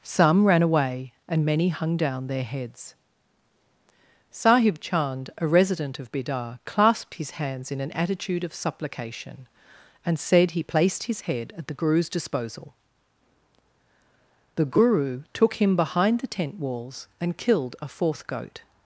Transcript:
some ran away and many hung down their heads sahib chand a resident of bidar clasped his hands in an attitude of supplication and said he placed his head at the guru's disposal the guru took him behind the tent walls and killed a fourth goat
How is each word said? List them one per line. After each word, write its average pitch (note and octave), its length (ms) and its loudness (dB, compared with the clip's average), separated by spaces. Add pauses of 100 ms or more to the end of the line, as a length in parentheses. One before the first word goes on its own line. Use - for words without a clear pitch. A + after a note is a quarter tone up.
some F3 420 4
ran E3+ 180 6
away C3 500 0 (140)
and D#3+ 180 2
many D#3 240 2
hung D#3+ 260 -2
down C3+ 300 -2
their C3 180 -4
heads A#2+ 520 -8 (1400)
sahib A3+ 480 4
chand C3+ 580 -2
a E3+ 80 -2
resident D#3+ 540 2
of B2+ 120 -12
bidar B2 540 -4
clasped - 500 2
his - 160 -8
hands C3+ 400 -6
in C3+ 100 -4
an C#3 100 -4
attitude F3 520 -4
of E3+ 100 -8
supplication B2+ 960 -8 (580)
and E3 120 0
said F3 340 4
he E3 120 -4
placed E3+ 400 0
his - 180 -6
head A#2+ 360 -6
at D#3 100 -12
the D3+ 60 -10
guru's D#3+ 360 0
disposal - 640 -6 (1800)
the D#3+ 100 2
guru C#3+ 580 2 (100)
took A3 220 2
him G3 200 4
behind F3+ 460 2
the C#4 60 -6
tent D#3+ 280 -6
walls C3 520 -8 (120)
and F3 180 -2
killed D3 440 0
a C#3 60 -8
fourth - 380 -2
goat - 380 -10 (220)